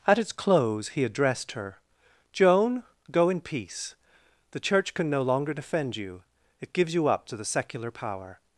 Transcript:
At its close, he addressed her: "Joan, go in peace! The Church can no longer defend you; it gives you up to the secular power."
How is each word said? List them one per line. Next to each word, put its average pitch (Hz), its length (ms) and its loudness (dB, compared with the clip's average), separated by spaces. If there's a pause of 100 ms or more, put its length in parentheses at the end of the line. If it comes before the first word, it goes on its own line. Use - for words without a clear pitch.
At 208 100 6
its 226 140 -2
close, 113 580 2
he 139 140 -2
addressed 127 480 0
her: 101 260 -10 (540)
"Joan, 208 520 4 (280)
go 170 180 4
in 185 100 -2
peace! - 540 -10 (560)
The 135 100 -10
Church - 360 0
can 160 160 0
no 143 100 0
longer 135 320 0
defend 143 420 -4
you; 92 280 -10 (380)
it - 120 -14
gives 170 220 0
you 156 140 2
up 104 180 0
to 120 100 -10
the 104 80 -10
secular 117 460 -6
power." 95 480 -10 (180)